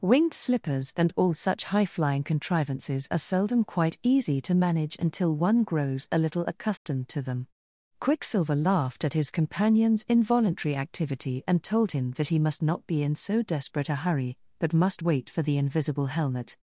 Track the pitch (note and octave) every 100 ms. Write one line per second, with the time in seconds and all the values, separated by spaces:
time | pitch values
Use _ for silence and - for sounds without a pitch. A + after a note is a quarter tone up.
0 | F3+ C4+ E4 - - B3 - C3+ C3+ -
1 | E3+ - F3+ D#3+ G3 F#3 - G3+ G3 -
2 | D3 C#3 C#3+ D3+ - E3+ C#3+ C3+ - C3+
3 | - E3+ - F#3 G#3 A#3+ G#3+ - E3 -
4 | B3 C4+ A#3 C#3 - F3+ F3+ E3 D#3 -
5 | E3+ - F3 D3+ F3 A#3 G#3+ D#3 C#3 C3+
6 | - E3 D#3+ F3 E3+ - A3 G3+ - C3
7 | B2+ D3 C3 B2 B2+ _ _ _ _ _
8 | - D#4 - G#3 D#3 C#3+ D#3+ F#3+ C3 -
9 | D3+ D#3+ D3 - D#3 E3 G#3+ A3 A3+ A3
10 | - A#3 G#3+ A#3+ G#3+ E3 D3+ C#3 C#3 -
11 | D3 C3+ C3+ B2+ - F3 - A3 A3 C#3
12 | B2+ B2 D3 E3 D#3 - D#3 D#3 - D#3
13 | D3 D3+ - A3 A3 D3+ - D3 C#3+ C#3
14 | E3+ D3+ B2 B2 - _ D#3+ D#3+ F#3 -
15 | E3+ C#3+ - - D3 C#3+ C#3 D#3 C#3+ C#3+
16 | C#3 D3 C#3+ B2 A#2+ - _